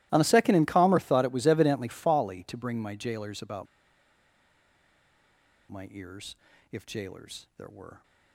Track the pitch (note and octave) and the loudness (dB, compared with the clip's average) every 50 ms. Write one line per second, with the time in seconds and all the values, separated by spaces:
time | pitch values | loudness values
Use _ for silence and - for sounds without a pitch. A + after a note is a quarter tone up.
0 | _ _ - D#3 D3+ - - A#3 A3+ - G#3+ E3+ D3+ - - F#3 F3 F#3+ F#3+ - | _ _ 2 2 4 6 6 6 6 6 4 4 4 4 4 4 6 6 4 2
1 | - - D3 B2+ B2+ B2+ B2+ B2+ A2 D3+ D#3+ D#3 D#3 D3 C#3+ C3+ B2 A2+ - - | 2 2 2 2 2 0 -4 0 2 2 4 6 4 2 2 0 -6 -10 -12 -4
2 | - E3+ D#3 D3 A#2+ G2 F#2 F#2 F2+ - - A#2+ A#2 B2 A#2 A#2 A2 G#2 G#2 G#2 | 0 0 0 0 0 -4 -8 -12 -12 -14 -14 -10 -8 -8 -6 -6 -6 -8 -10 -8
3 | - A#2+ A2+ A2 G#2 G#2 G2+ - A2 F#2+ G#2+ G2 - _ _ _ _ _ _ _ | -8 -8 -8 -8 -10 -12 -12 -14 -12 -12 -12 -12 -12 _ _ _ _ _ _ _
4 | _ _ _ _ _ _ _ _ _ _ _ _ _ _ _ _ _ _ _ _ | _ _ _ _ _ _ _ _ _ _ _ _ _ _ _ _ _ _ _ _
5 | _ _ _ _ _ _ _ _ _ _ _ _ _ _ G2+ G2 F#2+ - G#2 G2+ | _ _ _ _ _ _ _ _ _ _ _ _ _ _ -16 -16 -16 -16 -16 -16
6 | F#2+ F2 F#2 G2+ - - - _ _ _ _ _ _ _ - G#2+ _ - - A2+ | -16 -16 -16 -16 -18 -18 -20 _ _ _ _ _ _ _ -14 -14 _ -10 -10 -10
7 | G2 F#2 F2+ F2 - - - - - _ _ - G2 - G#2 G2+ F2+ - - - | -10 -10 -14 -18 -18 -18 -18 -18 -18 _ _ -20 -20 -18 -18 -18 -20 -20 -20 -20
8 | _ _ _ _ _ _ | _ _ _ _ _ _